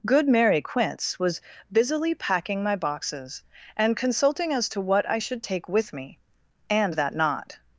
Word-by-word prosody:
Good 280 +7 +4
Mary 230 - +5
Quince 235 -1 -2
was 180 -2 -1 0.3
busily 305 +9 +2
packing 195 - -1
my 205 0 +1
boxes, 145 -5 -5 0.3
and 220 +1 +3
consulting 280 +7 +1
as 250 -6 +1
to 200 - -4
what 195 +1 +2
I - - 0
should 235 +2 -5
take 185 -6 -5
with 210 +4 0
me, 135 -2 -12 0.5
and 210 -5 +2
that 150 -3 -1
not. 155 -3 -1
210 Hz, 160 wpm, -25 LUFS, 170-245 Hz, 0.5 s, Mary